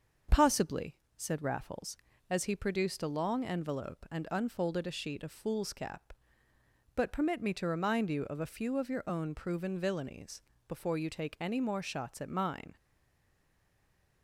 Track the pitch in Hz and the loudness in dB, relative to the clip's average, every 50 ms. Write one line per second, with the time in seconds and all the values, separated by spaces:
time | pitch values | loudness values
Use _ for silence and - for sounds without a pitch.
0 | _ _ _ _ _ - - - 302 277 - - 185 - 143 - - - - _ | _ _ _ _ _ 6 8 10 10 8 8 4 2 2 0 -4 -4 -6 -8 _
1 | _ _ _ - - - 165 151 151 135 127 - - - - - - - - - | _ _ _ -10 -2 -2 -2 0 2 0 0 0 -2 -8 -10 -8 -8 -10 -12 -12
2 | _ _ - _ _ _ 185 180 - - 202 - - 202 185 190 190 185 - - | _ _ -20 _ _ _ 0 0 2 0 -2 0 0 0 2 2 2 0 0 -2
3 | 165 151 147 151 165 190 226 254 254 - 180 175 156 151 143 135 - - - _ | -2 -2 0 2 2 2 2 0 0 0 -2 -2 0 0 -2 -2 -2 -6 -8 _
4 | - - 165 165 160 - - 190 233 233 - - 175 170 165 180 170 180 170 - | -12 -6 -6 -4 -2 0 0 0 0 -2 0 0 0 2 2 0 -2 -2 -6 -4
5 | - 151 143 - - 156 - - - 220 220 214 196 - - - - - - - | -6 -6 -6 -6 -8 -10 -12 -4 -2 0 0 0 -2 -4 -6 -6 -6 -6 -6 -10
6 | _ _ - _ _ _ _ _ _ _ _ _ _ _ _ _ _ _ _ - | _ _ -20 _ _ _ _ _ _ _ _ _ _ _ _ _ _ _ _ 0
7 | 240 - - - 294 320 349 - - 208 185 - 185 170 165 165 185 202 226 233 | 0 0 2 2 2 2 2 0 0 -2 -2 0 0 0 0 2 2 2 4 2
8 | 220 175 151 143 139 - 151 147 160 - - - 220 240 262 277 262 247 254 247 | 2 2 0 0 0 -2 -2 -4 -4 -6 -4 -4 -2 0 0 0 0 0 -2 -2
9 | - - 180 165 160 156 151 - - 180 175 170 175 190 190 180 175 196 196 165 | -2 -2 -2 0 -2 -2 -4 -4 -4 -2 -2 -2 -2 -2 -2 0 0 0 0 0
10 | 135 131 - - - - - - _ _ _ _ _ - 165 - - 175 165 160 | -2 -4 -8 -12 -12 -14 -14 -16 _ _ _ _ _ -12 -12 -4 0 0 2 2
11 | 160 160 - - 160 151 - _ 165 185 226 262 254 226 202 196 185 - - 151 | 0 -2 -2 -2 -4 -4 -4 _ -4 0 0 2 2 2 0 0 -2 -2 -4 -4
12 | 123 127 - - 143 - - 185 190 175 139 - - - - _ _ _ _ _ | -4 -6 -6 -8 -8 -2 0 0 2 0 0 -4 -10 -14 -18 _ _ _ _ _
13 | _ _ _ _ _ _ _ _ _ _ _ _ _ _ _ _ _ _ _ _ | _ _ _ _ _ _ _ _ _ _ _ _ _ _ _ _ _ _ _ _
14 | _ _ _ _ | _ _ _ _